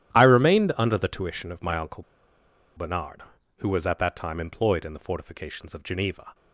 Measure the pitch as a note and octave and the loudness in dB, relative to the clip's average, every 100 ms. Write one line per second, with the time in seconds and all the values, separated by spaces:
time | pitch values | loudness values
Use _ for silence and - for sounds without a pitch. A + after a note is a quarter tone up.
0 | _ A2+ C3 B2 D3 G#3 G3+ - A#2 G#2+ | _ 6 8 8 6 4 2 0 0 0
1 | F#2 - F2+ - E2+ F2 F2 E2 D#2 - | -2 -4 -8 -8 -12 -8 -6 -6 -6 -12
2 | - _ _ _ _ _ _ - E2 F2+ | -18 _ _ _ _ _ _ -12 -6 -6
3 | D2 - - _ _ _ G#2 F#2+ F2 F2 | -6 -14 -20 _ _ _ -2 -2 -2 -2
4 | F2+ - E2 E2 E2 - A2+ E2+ D#2+ D#2 | -4 -4 -8 -8 -10 -2 0 0 -4 -14
5 | - F2 - - D2+ - - - - F2+ | -8 -8 -8 -14 -14 -14 -16 -16 -8 -4
6 | G2 - - - _ | -4 -6 -18 -20 _